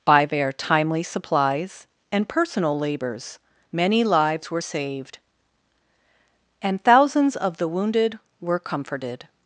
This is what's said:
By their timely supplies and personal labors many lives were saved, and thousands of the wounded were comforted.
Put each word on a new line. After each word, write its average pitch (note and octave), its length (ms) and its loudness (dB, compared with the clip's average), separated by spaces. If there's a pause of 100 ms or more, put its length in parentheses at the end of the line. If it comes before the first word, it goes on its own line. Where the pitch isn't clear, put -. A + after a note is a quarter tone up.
By D3 200 6
their C#3+ 260 -2
timely D#3+ 520 0
supplies D3+ 840 -2 (240)
and G3+ 160 0
personal F#3 500 -2
labors C#3 640 -6 (320)
many G3 320 0
lives D#3+ 480 0
were E3+ 100 -4
saved, C#3 600 -8 (1400)
and F#3+ 220 -2
thousands C#4 520 6
of F3 220 -4
the E3+ 100 -2
wounded A3 520 -2 (200)
were F3 200 -2
comforted. C3 680 -8 (180)